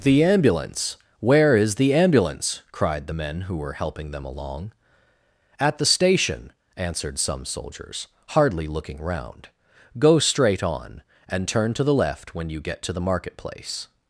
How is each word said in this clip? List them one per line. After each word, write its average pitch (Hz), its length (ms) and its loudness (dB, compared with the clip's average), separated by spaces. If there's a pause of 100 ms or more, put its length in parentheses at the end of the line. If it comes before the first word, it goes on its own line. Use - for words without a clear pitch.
"The 135 200 6
ambulance! 139 720 2 (220)
Where 143 360 6
is 104 200 4
the 135 180 2
ambulance?" 135 760 2
cried 76 340 -2
the 85 80 -6
men 78 300 -6
who 95 160 -6
were 71 160 -6
helping 78 380 -6
them 71 140 -10
along. 69 460 -10 (880)
"At 147 200 0
the 147 80 0
station," 87 680 2 (240)
answered 80 420 -6
some 69 280 -4
soldiers, - 640 -12 (200)
hardly 95 400 2
looking 76 320 -6
round; 78 480 -8 (500)
"go 151 200 6
straight 117 440 2
on, 65 400 -6 (280)
and 95 180 -2
turn 113 240 0
to 139 120 -2
the 143 100 2
left 80 400 -2
when 82 160 -6
you 78 100 -6
get - 220 -8
to - 100 -6
the 90 80 -4
market 90 380 -2
place." - 500 -12 (220)